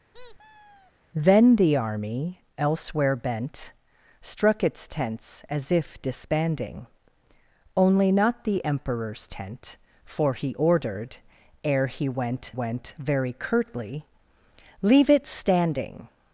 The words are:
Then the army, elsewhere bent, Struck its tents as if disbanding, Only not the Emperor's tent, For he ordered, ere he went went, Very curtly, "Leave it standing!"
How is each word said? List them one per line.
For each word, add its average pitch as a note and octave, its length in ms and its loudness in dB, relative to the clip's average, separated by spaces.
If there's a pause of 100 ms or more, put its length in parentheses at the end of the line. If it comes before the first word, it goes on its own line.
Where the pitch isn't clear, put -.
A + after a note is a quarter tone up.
(1120)
Then G3+ 440 8
the D#3+ 180 4
army, A2+ 600 -4 (200)
elsewhere D3 580 0
bent, A#2+ 560 -6 (500)
Struck - 420 0
its - 240 -2
tents - 640 -8
as C#3+ 200 -4
if - 320 0
disbanding, C#3+ 880 -4 (880)
Only F#3+ 360 4
not G3+ 340 0
the G3 200 -2
Emperor's B2+ 640 -4
tent, - 500 -12 (260)
For C#3+ 300 -2
he C3 220 -6
ordered, C3+ 640 0 (460)
ere C3+ 220 2
he C3+ 240 -4
went B2+ 420 -4
went, A#2+ 480 -6
Very C3+ 340 -2
curtly, C#3+ 720 -4 (760)
"Leave C4+ 260 6
it C#4+ 180 4
standing!" D#3+ 840 0 (240)